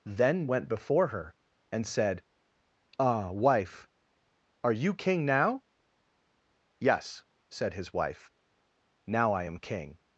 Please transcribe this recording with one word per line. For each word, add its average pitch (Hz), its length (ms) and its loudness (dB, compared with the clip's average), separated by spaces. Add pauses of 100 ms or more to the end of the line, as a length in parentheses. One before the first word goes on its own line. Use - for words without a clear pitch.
Then 127 420 2
went 127 200 0
before 151 400 2
her 90 280 -8 (360)
and 113 160 -2
said: 98 360 -2 (760)
'Ah, 113 320 2
wife! 107 560 2 (760)
are 120 100 2
you 147 200 0
king 180 320 0
now?' 151 380 2 (1160)
'Yes,' - 440 0 (260)
said 101 240 -4
his 92 200 -10
wife; 76 380 -4 (760)
'now 113 260 2
I 92 120 -2
am 85 160 -8
king. 80 400 -10 (180)